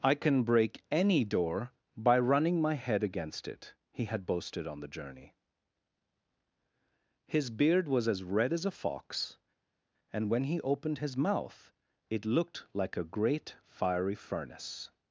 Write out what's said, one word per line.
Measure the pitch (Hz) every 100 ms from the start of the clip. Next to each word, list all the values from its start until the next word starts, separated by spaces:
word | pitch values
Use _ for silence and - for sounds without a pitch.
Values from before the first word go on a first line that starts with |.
I | 135
can | 147 156 135
break | 117 117 113 - _
any | 156 202 170
door | 107 104 82 87 123 _ _
by | - 113 123
running | 123 139 160 175
my | 156
head | 147 123 104
against | 101 90 80 - -
it," | 53 - _ _
he | -
had | 107 104
boasted | 90 90 - 92
on | 78 73
the | 71
journey. | 80 69 65 - _ _ _ _ _ _ _ _ _ _ _ _ _ _ _ _ _ _ _ _
His | 156 131
beard | 110 147 180 160
was | 131 113
as | 95
red | 92 101 127
as | 165
a | 185
fox, | - 85 69 _ - - - _ _ _ _ _ _ _
and | 107 107
when | 117 135
he | 175
opened | 135 139 156 151
his | 147 127
mouth, | 175 165 67 - - _ _ _ _
it | 110 107
looked | 135 170 - -
like | 101 95 -
a |
great | 82 104 110 156 - -
fiery | _ - 92 90 95 104
furnace. | - 87 67 - - - - _ _